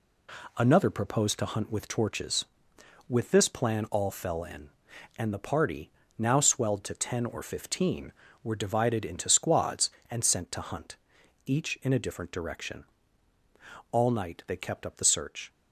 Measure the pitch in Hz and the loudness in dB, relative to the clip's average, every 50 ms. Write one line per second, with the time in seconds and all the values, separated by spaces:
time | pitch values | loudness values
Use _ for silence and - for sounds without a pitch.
0 | _ _ _ _ _ - - - - - _ - 120 123 151 170 151 107 - - | _ _ _ _ _ -20 -18 -16 -18 -12 _ 2 6 8 8 8 6 4 0 0
1 | 104 - - 113 107 104 - - 104 - - 113 107 - 110 101 - - - - | -6 -2 0 2 2 2 0 -2 -4 -4 -2 -4 -4 -2 -4 -6 -6 -4 -2 0
2 | 110 101 - - - 73 - - - _ _ _ _ _ _ - - - - - | 0 0 -2 -6 -6 -4 -4 -4 -4 _ _ _ _ _ _ -20 -20 -20 -20 -20
3 | - - 120 120 113 - - 196 196 - - - 131 113 110 107 107 - - 104 | -10 0 0 0 2 6 6 6 6 4 0 0 0 0 2 0 -2 0 0 0
4 | 101 98 - - - 92 82 82 85 82 82 76 73 73 _ _ _ _ - - | 0 -2 -4 -4 -4 -4 -4 -4 -4 -8 -12 -16 -16 -20 _ _ _ _ -20 -20
5 | - - _ - 113 110 101 101 - - 143 151 160 107 76 67 - _ _ _ | -20 -16 _ -4 -4 -4 -4 -4 -4 -2 2 2 2 0 0 -8 -10 _ _ _
6 | _ _ _ - 110 113 127 147 - - - - 120 107 104 98 - - - - | _ _ _ -2 2 4 4 6 6 4 4 4 2 0 0 -2 -4 -10 -6 -6
7 | - - 127 120 120 117 - 76 - - 95 90 - - - - 185 180 117 71 | -4 -4 -2 -2 -2 -4 -4 -8 -8 -8 -8 -8 -6 -8 -2 0 0 0 0 -2
8 | 67 - - _ - - - _ _ 117 110 101 110 98 107 110 113 120 113 110 | -6 -14 -16 _ -20 -20 -20 _ _ -4 -4 -4 -2 0 2 4 4 4 2 2
9 | 101 78 87 - - - - - - 160 165 127 - 82 - - - - - - | -2 -4 -6 -6 2 2 2 4 4 4 4 4 4 2 0 -2 -2 -2 -2 -12
10 | _ _ 120 117 - - - 95 85 _ - - 92 - - - - - - _ | _ _ -6 0 0 2 0 0 -2 _ -8 -8 -6 -6 -8 -10 -10 -14 -20 _
11 | _ _ _ _ _ _ _ _ _ - 135 156 - - - - - 131 135 120 | _ _ _ _ _ _ _ _ _ -2 -2 -2 0 -4 -8 -4 0 0 0 2
12 | - 90 - - 87 - - 92 82 80 69 - - - - 76 73 _ _ _ | 0 -4 -6 -6 -10 -8 -6 -6 -6 -6 -8 -8 -10 -10 -10 -12 -14 _ _ _
13 | _ _ _ _ _ _ _ _ _ _ _ _ - - - - - _ - 117 | _ _ _ _ _ _ _ _ _ _ _ _ -20 -20 -20 -20 -10 _ 2 2
14 | 120 123 120 110 92 85 85 - - - 92 - - - 107 - - - _ - | 4 4 2 0 -2 -6 -8 -14 -6 -6 -6 -6 -4 -8 -8 -6 -8 -12 _ 0
15 | - - - 82 73 - _ - - - _ _ _ _ | 2 2 2 2 -2 -8 _ -14 -16 -16 _ _ _ _